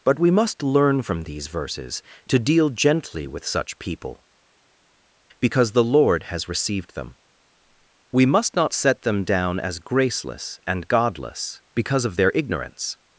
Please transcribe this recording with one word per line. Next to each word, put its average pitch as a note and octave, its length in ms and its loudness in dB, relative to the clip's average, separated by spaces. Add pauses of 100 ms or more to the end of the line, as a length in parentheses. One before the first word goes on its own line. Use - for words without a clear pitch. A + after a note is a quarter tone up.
But C#3 160 2
we E3+ 120 4
must G#3+ 320 0
learn C#3 400 4
from E2 200 -4
these D2 240 -10
verses C#2+ 540 -8 (260)
to C3+ 120 4
deal D3+ 300 4
gently C#3 580 0
with C#2 180 -10
such - 320 -6
people, C#2 460 -10 (1160)
because B2 320 2
the A#2+ 120 4
Lord A#2 400 4
has - 240 -8
received F#2+ 460 -6
them. B1+ 220 -10 (960)
We B2+ 140 6
must F3+ 280 2
not E3 200 0
set - 280 0
them G2+ 220 0
down F2+ 360 0
as F2 200 -6
graceless - 880 -4
and F#2 220 -4
godless, G2 760 -2 (120)
because A#2+ 320 0
of F#2 100 -2
their F#2+ 180 4
ignorance. - 680 -4 (180)